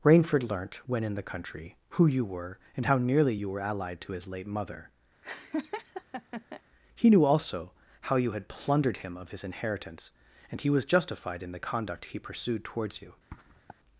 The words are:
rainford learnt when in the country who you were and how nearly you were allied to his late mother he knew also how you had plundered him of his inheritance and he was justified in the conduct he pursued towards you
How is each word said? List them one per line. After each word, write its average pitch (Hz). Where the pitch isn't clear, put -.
rainford 151
learnt 95
when 120
in 104
the 101
country 85
who 170
you 131
were 92
and 120
how 135
nearly 127
you 101
were 98
allied 95
to -
his 90
late 95
mother 104
he -
knew 196
also 135
how -
you 123
had 101
plundered 143
him 90
of 90
his 98
inheritance 95
and 110
he 143
was 143
justified 92
in 90
the 90
conduct 101
he 104
pursued 110
towards -
you 92